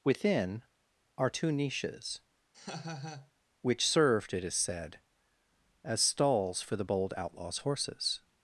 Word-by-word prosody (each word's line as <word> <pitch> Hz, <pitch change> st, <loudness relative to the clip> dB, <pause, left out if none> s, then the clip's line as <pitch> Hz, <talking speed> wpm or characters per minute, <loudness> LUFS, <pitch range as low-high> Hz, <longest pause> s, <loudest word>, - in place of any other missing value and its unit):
Within 130 Hz, -, +1 dB, 0.5 s
are 130 Hz, 0 st, +2 dB
two 160 Hz, +5 st, -1 dB
niches, 140 Hz, -3 st, -3 dB, 1.4 s
which 125 Hz, -2 st, +3 dB
served, 120 Hz, -12 st, +4 dB
it 90 Hz, -1 st, -3 dB
is 85 Hz, -, -5 dB
said, 85 Hz, -3 st, -1 dB, 0.8 s
as 115 Hz, -1 st, -1 dB
stalls 100 Hz, -, +4 dB
for 110 Hz, -, -4 dB
the 105 Hz, -, -4 dB
bold 95 Hz, 0 st, -1 dB
outlaw's 85 Hz, -1 st, -6 dB
horses. 140 Hz, -1 st, -1 dB
110 Hz, 115 wpm, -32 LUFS, 95-140 Hz, 1.4 s, served